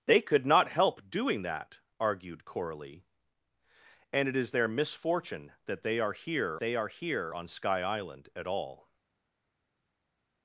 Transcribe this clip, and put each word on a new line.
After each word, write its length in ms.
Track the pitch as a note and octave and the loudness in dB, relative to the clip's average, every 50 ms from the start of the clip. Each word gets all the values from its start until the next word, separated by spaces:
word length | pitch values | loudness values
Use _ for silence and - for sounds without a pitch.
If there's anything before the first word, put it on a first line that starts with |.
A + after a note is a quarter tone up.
| _ | _
"They 140 | - D#3+ A#3 | 8 6 6
could 260 | - - D#3 C#3 B2+ | 6 6 4 4 6
not 260 | C3+ D3+ F3+ D#3 - | 8 6 6 6 4
help 400 | - D#3 F#3+ F3+ - - G2+ F#2+ | 4 4 4 4 2 -2 -14 -6
doing 320 | - G#3 B3 C#4 F3 G#2+ F2+ | -4 -2 -2 0 -2 -2 -2
that," 360 | E2+ E2 D2+ - _ - - _ _ _ _ | -4 -4 -6 -8 _ -16 -20 _ _ _ _
argued 440 | A2+ G#2+ G2+ F#2 F#2 F2+ E2 E2+ - | 0 0 0 0 -6 -12 -12 -12 -14
Coralie, 600 | - - G#2+ F2+ E2 D#2+ D2+ D2 C#2 C#2+ F#2+ _ _ _ _ _ _ _ _ _ _ _ _ _ _ _ - - - - _ _ _ | -10 -6 -6 -6 -6 -6 -10 -12 -14 -16 -20 _ _ _ _ _ _ _ _ _ _ _ _ _ _ _ -20 -20 -20 -20 _ _ _
"and 160 | - C#3 C#3 | -2 0 0
it 80 | C3+ B2+ | 2 0
is 140 | C3+ B2 A2+ | 0 -2 0
their 180 | - B2 A#2 | 2 2 2
misfortune 840 | A2 A2 C3 D3+ - - - - - E3+ F3 - - G#2 D#2 D2 D2 - _ _ | 2 2 0 -2 -2 -4 -4 -2 0 0 0 -2 -6 -10 -10 -10 -16 -20 _ _
that 180 | - G2+ F2+ - | -8 -8 -4 -2
they 160 | A2 A2 A#2 | -2 0 0
are 140 | A2+ G#2 G2 | 0 -2 -2
here 460 | - - D#3+ E3 C#3+ A2 F2 D#2+ D#2+ | -6 -8 -4 -2 0 0 -2 -2 -2
they 160 | A2+ A#2 A#2+ | -2 -2 0
are 140 | A#2 G#2+ G#2 | -2 -2 -4
here 440 | - - E3+ E3+ C#3+ G#2+ F2 D#2+ | -6 -8 -6 -4 -2 -2 -4 -4
on 140 | D#2 E2+ E2+ | -6 -8 -8
Sky 340 | E2 - - - G#2 F#2+ F#2 | -8 -10 -4 0 0 0 2
Island 480 | F2+ F#2+ G#2+ G#2+ G2 D#2+ C#2 C#2 - - _ | 0 0 -2 -2 -4 -8 -12 -16 -18 -14 _
at 140 | F2+ E2 F2+ | -8 -4 -2
all. 420 | F#2+ G2 D#2 C2+ C2+ - - _ _ _ _ _ _ _ _ _ _ _ _ _ _ _ _ _ _ _ _ _ _ _ _ _ _ _ _ _ _ _ | -2 -2 -4 -6 -10 -16 -20 _ _ _ _ _ _ _ _ _ _ _ _ _ _ _ _ _ _ _ _ _ _ _ _ _ _ _ _ _ _ _